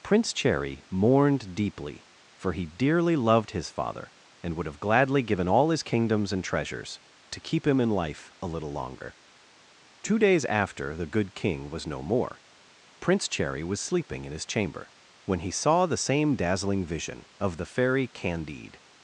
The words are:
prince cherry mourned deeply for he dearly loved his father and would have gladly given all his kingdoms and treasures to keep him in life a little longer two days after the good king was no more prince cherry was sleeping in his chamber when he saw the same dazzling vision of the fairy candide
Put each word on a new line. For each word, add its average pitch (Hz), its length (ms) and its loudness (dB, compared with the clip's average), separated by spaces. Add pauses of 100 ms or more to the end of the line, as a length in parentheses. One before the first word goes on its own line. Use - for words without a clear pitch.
prince 220 300 4
cherry 71 560 0
mourned 120 640 4
deeply 85 540 -4 (260)
for 92 180 -2
he 90 120 -4
dearly 156 500 2
loved 113 360 4
his 85 180 -4
father - 420 -6 (320)
and 85 120 -2
would 82 100 -4
have 76 140 -8
gladly 131 420 2
given 98 260 0
all 123 220 4
his 160 140 -2
kingdoms 107 500 0
and 92 120 -2
treasures - 560 -6 (300)
to - 100 -12
keep - 280 -2
him 135 120 4
in 117 100 2
life 85 420 -2 (100)
a 95 60 -4
little 78 240 -6
longer 65 440 -8 (840)
two 220 160 0
days 190 280 4
after 80 500 -2
the 85 100 -4
good 98 280 -2
king 71 360 -2
was 80 160 -8
no 69 160 -6
more 98 400 -2 (580)
prince 190 280 0
cherry 71 340 -2
was 92 180 -4
sleeping 104 440 -4
in 69 80 -10
his 80 140 -8
chamber - 440 -4 (360)
when 92 140 0
he 90 100 -6
saw 170 360 2
the 143 120 -2
same 147 360 2
dazzling 95 520 0
vision 76 420 -8 (100)
of 92 200 -2
the 87 80 -6
fairy 127 420 0
candide 76 720 -6 (240)